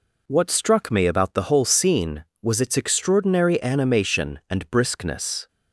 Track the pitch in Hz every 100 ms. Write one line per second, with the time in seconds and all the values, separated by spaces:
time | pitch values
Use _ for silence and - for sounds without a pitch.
0 | _ _ - 143 175 - - 220 - 101
1 | 87 90 92 - 95 147 120 - 185 147
2 | 82 76 - _ 113 110 127 - - -
3 | - 196 196 185 175 175 123 139 131 117
4 | 95 - 73 73 _ 92 - 120 123 -
5 | 87 65 - - - _ _